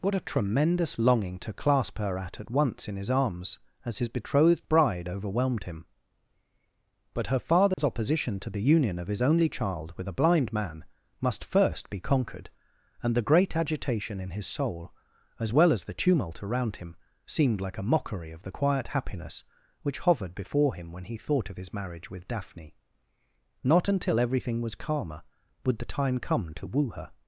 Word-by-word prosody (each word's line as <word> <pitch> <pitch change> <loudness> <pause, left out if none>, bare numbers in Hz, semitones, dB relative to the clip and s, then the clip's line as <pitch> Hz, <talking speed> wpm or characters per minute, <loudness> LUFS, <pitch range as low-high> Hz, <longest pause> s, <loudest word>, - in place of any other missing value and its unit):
What 195 +1 +1
a - - +1
tremendous 155 - +1
longing 115 -6 +3
to 110 - -7
clasp 140 -3 +1
her 100 -3 -2
at 95 -1 -8
at 105 - -11
once 140 0 +1
in 105 - -5
his 100 +5 -2
arms 105 -10 0 0.3
as 115 -4 0
his 120 - 0
betrothed 145 +8 +3
bride 125 - +3
overwhelmed 105 +4 -2
him; 85 -2 -10 1.3
but - - -3
her 130 - +2
father's 185 +6 +3
opposition 125 -4 0
to 100 - -6
the 100 0 -4
union 135 - +4
of 90 0 -6
his 105 +2 -1
only 160 +6 +5
child 90 - -4
with 95 - -7
a 95 -3 -7
blind 160 -9 +4
man 95 -8 -4 0.4
must - - 0
first - - +2
be 100 - -5
conquered, 130 +3 -2 0.5
and 120 0 +1
the 120 -2 0
great 170 +4 +5
agitation 140 -11 -1
in 95 -1 -7
his 100 +2 -4
soul, 95 -11 -1 0.5
as 110 -1 -1
well 165 +5 +7
as 105 - 0
the - - -4
tumult 140 - +2
around 115 +1 -2
him, 85 -1 -12 0.3
seemed 120 -10 +3
like 95 -1 -5
a - - -5
mockery 105 - -1
of 80 +1 -14
the 95 - -9
quiet 140 +2 0
happiness 95 -10 -4 0.4
which 145 +4 -4
hovered 110 - +3
before 140 +9 +1
him 85 -1 -11
when 90 +1 -10
he 115 +4 -7
thought 135 -1 -1
of - - -12
his 90 0 -7
marriage 90 -5 -7
with 95 -1 -11
Daphne. 85 -8 -8 0.9
Not 170 +8 +4
until 190 - +2
everything 120 -1 0
was 115 -2 -2
calmer 85 - -4 0.4
would 125 -4 +1
the - - -6
time 135 -3 0
come 85 -9 -2
to - - -9
woo 140 -1 0
her. - - -11
115 Hz, 185 wpm, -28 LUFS, 95-140 Hz, 1.3 s, well